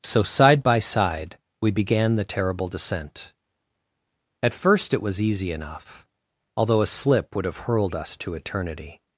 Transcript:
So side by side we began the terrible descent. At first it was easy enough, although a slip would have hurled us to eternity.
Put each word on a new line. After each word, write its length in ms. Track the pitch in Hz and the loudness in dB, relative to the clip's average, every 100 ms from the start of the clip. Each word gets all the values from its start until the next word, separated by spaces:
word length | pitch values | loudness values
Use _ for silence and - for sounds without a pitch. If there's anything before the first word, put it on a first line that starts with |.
So 200 | - - | 2 0
side 400 | - - 135 147 | 2 6 6 6
by 160 | 127 117 | 4 2
side 580 | - 113 95 80 80 - _ _ | 2 2 0 -2 -10 -16 _ _
we 100 | 110 | 0
began 440 | 104 95 110 113 | 0 0 2 2
the 100 | 113 | 0
terrible 420 | 98 - 92 92 92 | -2 -2 -4 -4 -6
descent. 680 | 90 - 90 104 - - _ _ _ _ _ _ _ _ _ _ _ | -4 -4 -4 -8 -16 -20 _ _ _ _ _ _ _ _ _ _ _
At 120 | 120 | -2
first 400 | - 180 202 - | 0 2 2 2
it 80 | 127 | -2
was 200 | 104 95 | -2 0
easy 300 | 110 101 92 | 0 0 -4
enough, 560 | 80 76 - - - _ _ _ _ _ - | -6 -8 -12 -18 -20 _ _ _ _ _ -2
although 240 | 113 110 | 2 2
a 60 | 104 | 2
slip 480 | - 139 123 - | 2 2 2 0
would 100 | 101 | -4
have 220 | 92 - - | -4 -6 -2
hurled 280 | 117 98 | 0 0
us 220 | 82 76 - | -4 -8 -8
to 160 | - | -8
eternity. 680 | 80 - 101 87 78 76 - _ | -8 -6 -6 -6 -8 -14 -20 _